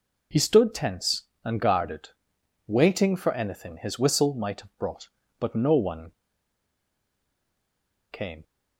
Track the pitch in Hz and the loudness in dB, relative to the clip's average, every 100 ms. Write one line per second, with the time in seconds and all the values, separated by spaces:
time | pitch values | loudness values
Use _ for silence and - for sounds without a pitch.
0 | _ _ _ 156 - 214 233 - 127 90 | _ _ _ -2 6 6 6 0 -6 -4
1 | - - _ _ 117 113 113 90 85 78 | -4 -6 _ _ -6 0 2 2 0 -10
2 | - _ _ _ _ _ - 107 175 185 | -14 _ _ _ _ _ -2 4 4 4
3 | 196 185 165 127 104 90 - 80 107 - | 0 2 -2 -2 -6 -6 -14 -10 -8 0
4 | 139 - 143 131 101 98 - _ 95 80 | 0 2 0 -2 -8 -8 -16 _ -8 -8
5 | - _ _ _ 117 113 131 156 92 80 | -20 _ _ _ -4 -2 2 2 2 -6
6 | 85 _ _ _ _ _ _ _ _ _ | -14 _ _ _ _ _ _ _ _ _
7 | _ _ _ _ _ _ _ _ _ _ | _ _ _ _ _ _ _ _ _ _
8 | _ - 98 80 - _ _ | _ -10 -10 -10 -20 _ _